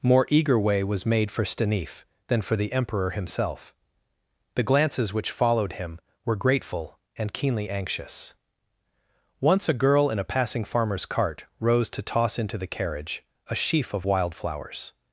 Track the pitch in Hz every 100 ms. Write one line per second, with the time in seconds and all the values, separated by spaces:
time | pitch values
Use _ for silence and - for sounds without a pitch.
0 | 123 127 - 151 143 117 104 101 98 101
1 | 113 113 107 - 101 - 104 104 80 -
2 | _ _ - 113 - 107 104 131 120 104
3 | 92 104 90 - 95 71 - _ _ _
4 | _ _ _ _ _ - 120 139 151 -
5 | 107 107 - - 117 117 98 - 87 82
6 | _ _ - 107 127 135 - 87 80 _
7 | _ - 107 - 139 117 104 98 92 -
8 | - - - _ _ _ _ _ _ _
9 | _ _ _ _ 139 190 - 127 135 143
10 | 143 110 - 131 123 120 107 120 110 95
11 | - - 95 78 - _ 113 120 117 -
12 | - 117 117 - 107 98 95 - 92 76
13 | 80 - _ _ - - - 160 131 98
14 | 95 95 87 - 85 76 - - - _
15 | _